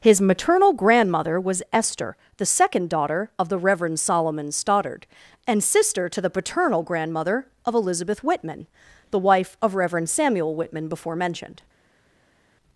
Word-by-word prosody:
His 215 -3 +7
maternal 335 - +4
grandmother 190 - +3
was 185 0 -2
Esther, 225 -1 -1 0.2
the - - -3
second 365 - +3
daughter 160 +5 -2
of 185 -3 -2
the 195 - -2
Reverend 175 -4 0
Solomon 155 -2 -1
Stoddard, 200 +5 -1 0.4
and 215 -5 +1
sister 415 - +3
to 205 - -6
the 185 - -1
paternal 195 - -1
grandmother 165 +7 -3 0.2
of 240 0 -2
Elizabeth 190 0 -2
Whitman, 345 +5 -4 0.4
the 205 - 0
wife 190 -1 +2
of 220 -3 0
Reverend 175 -3 -1
Samuel 185 - +1
Whitman 160 -1 -7
before 165 0 -8
mentioned. 175 -2 -6
185 Hz, 140 wpm, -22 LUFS, 165-220 Hz, 0.4 s, His